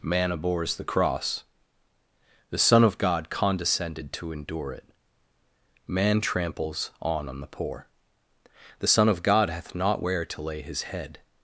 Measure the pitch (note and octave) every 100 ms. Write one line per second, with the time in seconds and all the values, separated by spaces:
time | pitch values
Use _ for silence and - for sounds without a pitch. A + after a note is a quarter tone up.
0 | D#2+ F2+ F2+ E2+ F2+ F2 E2 - - F#2
1 | E2+ C2+ - - _ _ _ _ _ _
2 | _ _ _ _ _ F#2+ - A#2 A2+ -
3 | F#2+ E2+ E2 - G2+ F#2+ E2+ - E2+ D#2
4 | D2 - E2 D#2 D2 D#2+ C#2 C2 _ _
5 | _ _ _ _ _ _ _ _ - F#2
6 | G#2 G#2+ - F2+ E2+ D#2+ D#2+ D2+ - _
7 | - D#2 C#2+ C2+ D2+ - D#2 B1+ - _
8 | _ _ _ _ _ _ - - G2 -
9 | A2 F2 F#2 G#2 G2 F2 - F2+ F#2+ -
10 | F2+ F2+ E2 - D#2 D#2 D2 D2+ - F2+
11 | D2 - _ _